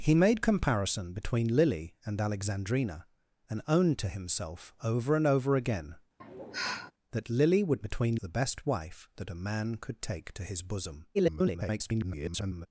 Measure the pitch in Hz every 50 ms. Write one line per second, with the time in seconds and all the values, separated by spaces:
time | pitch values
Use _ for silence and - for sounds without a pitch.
0 | - 151 156 165 180 208 240 214 - 226 214 185 - 147 120 104 98 - - -
1 | 90 87 90 101 - - - 117 117 113 117 135 170 156 98 78 80 85 _ _
2 | - 110 104 101 107 104 107 98 98 107 101 98 98 92 120 135 131 101 78 82
3 | - _ _ _ _ _ _ _ _ _ 113 110 - - 151 175 185 170 139 -
4 | - 95 87 98 92 87 - - 98 78 85 - - - _ _ - 113 113 123
5 | 117 135 151 156 156 147 135 135 127 139 139 135 120 127 110 87 76 76 82 -
6 | _ _ _ _ - - - - - - - - - - - - - - _ _
7 | _ _ - 113 - - 117 123 147 165 180 202 208 170 135 - - 113 - -
8 | 123 117 113 113 - 87 80 113 135 - - - - 147 127 87 80 78 - -
9 | - _ _ - 92 - 87 85 90 104 107 107 107 113 113 110 - - 123 _
10 | - - 98 82 - - - - 92 - 101 85 90 90 107 98 - 87 73 76
11 | 78 _ _ 202 185 165 160 156 185 147 85 87 104 90 107 107 - - 113 110
12 | 104 90 90 73 76 87 85 - 101 98 92 85 82 _